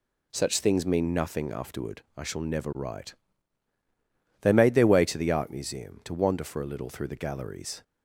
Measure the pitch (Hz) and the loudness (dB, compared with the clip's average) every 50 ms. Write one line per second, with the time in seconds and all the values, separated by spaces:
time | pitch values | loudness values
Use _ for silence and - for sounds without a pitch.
0 | _ _ _ _ _ _ - - 98 - - - - 104 95 92 82 92 87 85 | _ _ _ _ _ _ -2 -2 0 0 0 2 2 4 2 4 2 2 2 2
1 | 82 85 87 87 80 82 - 80 76 71 52 57 65 - - 69 62 53 50 - | 2 2 0 0 -2 -2 -2 -4 -4 -4 -6 -8 -10 -10 -8 -8 -8 -8 -8 -12
2 | _ _ _ - 73 - - 78 80 80 80 78 71 73 69 67 69 64 52 50 | _ _ _ -12 -10 -8 -6 -6 -4 -2 -4 -4 -4 -6 -6 -6 -6 -8 -8 -10
3 | - - - _ _ _ _ _ _ _ _ _ _ _ _ _ _ _ _ _ | -14 -16 -20 _ _ _ _ _ _ _ _ _ _ _ _ _ _ _ _ _
4 | _ _ _ _ _ _ _ _ - 101 101 113 113 123 120 135 120 107 101 90 | _ _ _ _ _ _ _ _ 2 6 6 8 6 6 6 6 6 8 8 6
5 | 85 - - 78 82 82 82 78 69 - - 69 69 - 73 67 58 - - 104 | 6 4 0 -2 0 0 0 0 -2 -4 -8 -10 -8 -8 -10 -10 -10 -12 -16 -18
6 | _ - 85 85 95 95 95 - - - - 76 71 71 71 67 65 60 - - | _ -10 -2 0 0 0 0 -2 -6 -8 -6 -8 -6 -6 -6 -8 -8 -10 -8 -8
7 | 73 65 71 - - 73 69 67 64 50 50 50 50 - - - _ _ _ _ | -8 -8 -6 -6 -6 -6 -6 -6 -8 -10 -10 -12 -12 -12 -12 -12 _ _ _ _